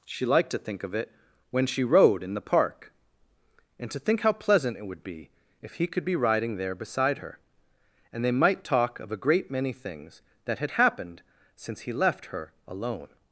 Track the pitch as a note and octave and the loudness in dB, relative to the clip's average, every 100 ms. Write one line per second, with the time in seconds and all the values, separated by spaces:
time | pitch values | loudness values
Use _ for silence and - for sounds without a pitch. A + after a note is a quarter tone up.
0 | - - A#2+ D3 E3 A#2 - G2 F#2+ G#2 | -14 -4 2 4 2 -4 -4 -6 -4 -4
1 | - _ _ _ _ B2+ C3 - B2 E3+ | -6 _ _ _ _ 0 0 0 4 8
2 | D#3 F#2+ F#2 G#2 - F3 F#2 - - _ | 8 4 -2 -6 2 2 2 -4 -20 _
3 | _ _ _ _ _ _ _ - A#2 C#3+ | _ _ _ _ _ _ _ -12 -8 -4
4 | - A3 A3 G#3+ - G3 C3 F#2+ G#2 E2+ | 0 2 2 0 2 4 2 -4 -10 -8
5 | F#2 D#2+ - _ _ _ A2 - F3 - | -10 -10 -14 _ _ _ -18 -4 -2 -2
6 | D#3 E3+ A#2+ A2 A#2 G2 F#2+ F#2 A2 - | -2 0 2 2 0 -2 -4 -4 -6 0
7 | C3+ C#3 F2 - _ _ _ _ _ _ | 0 0 -8 -14 _ _ _ _ _ _
8 | _ A#2 B2 B2 E3+ G3 - B2+ A#2+ - | _ -2 0 4 2 2 0 2 2 -4
9 | G2+ G#2 C3+ F3 - C3 C3+ - G2 D2+ | -8 -2 2 2 0 -4 -4 -6 -10 -12
10 | D#2+ - _ _ - A2 C#3+ - B3 - | -16 -20 _ _ -6 -4 -2 2 2 2
11 | F2 E2+ _ _ _ _ - G#2+ - A2+ | -12 -12 _ _ _ _ -10 -8 -6 0
12 | F#3 - - F2 D#2 _ - F#2+ A#2+ G2 | 0 0 -10 -10 -10 _ -14 -6 -6 -6
13 | D2 _ _ | -10 _ _